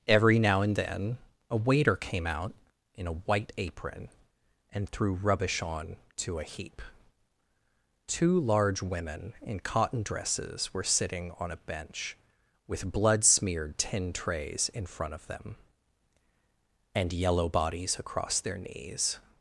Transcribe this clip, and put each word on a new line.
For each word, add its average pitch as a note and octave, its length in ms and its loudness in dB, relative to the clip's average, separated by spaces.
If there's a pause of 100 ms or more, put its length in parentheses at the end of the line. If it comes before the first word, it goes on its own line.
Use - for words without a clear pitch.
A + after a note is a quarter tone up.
Every A2 320 8
now G2+ 220 6
and G#2 140 2
then G2 420 -2 (320)
a A#2 80 0
waiter B2 380 2
came F2 300 -6
out E2 280 -4 (420)
in F#2 120 -6
a E2 120 -4
white G#2 380 0
apron - 520 -8 (640)
and G2+ 160 -4
threw G2+ 260 0
rubbish F#2+ 480 0
on E2 360 -6 (200)
to E2+ 220 -4
a D2+ 40 -6
heap. - 380 -12 (1300)
Two F3+ 320 4
large G#2 420 4
women F2+ 600 -6
in G#2+ 180 -6
cotton A2+ 460 0
dresses - 680 -6
were F#2+ 100 -2
sitting F2+ 560 -2
on F2 120 -4
a D#2+ 60 -8
bench - 600 -10 (500)
with F#2+ 240 -4
blood G#2+ 340 6
smeared D#2+ 520 4
tin F#2 360 -2
trays E2 600 -4
in G#2+ 120 -6
front D#2 280 -6
of D#2 140 -14
them - 300 -12 (1400)
and F2+ 200 0
yellow F2 360 2
bodies E2 500 -2
across - 420 -4
their F#2+ 160 -6
knees. - 600 -6 (220)